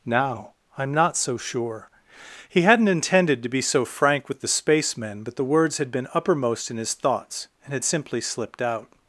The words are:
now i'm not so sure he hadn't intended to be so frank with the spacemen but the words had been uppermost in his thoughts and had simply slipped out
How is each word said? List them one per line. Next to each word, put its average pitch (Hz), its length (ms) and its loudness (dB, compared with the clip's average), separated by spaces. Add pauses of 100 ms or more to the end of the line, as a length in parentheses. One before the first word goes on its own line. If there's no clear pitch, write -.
now 120 480 -2 (240)
i'm 135 160 -4
not 160 240 2
so 123 200 -2
sure 117 520 -6 (600)
he 185 120 4
hadn't 220 260 6
intended 170 560 2
to 120 60 -4
be 131 120 -2
so 127 240 0
frank 143 440 0
with - 120 -6
the - 60 -6
spacemen 107 760 0
but - 120 -10
the 143 80 -2
words 156 340 2
had 135 140 -4
been 131 220 -4
uppermost 143 580 0
in 117 60 -6
his 113 160 -4
thoughts - 560 -4 (140)
and 139 100 -10
had 131 120 -6
simply 135 380 -2
slipped - 400 -8
out 117 320 -4 (140)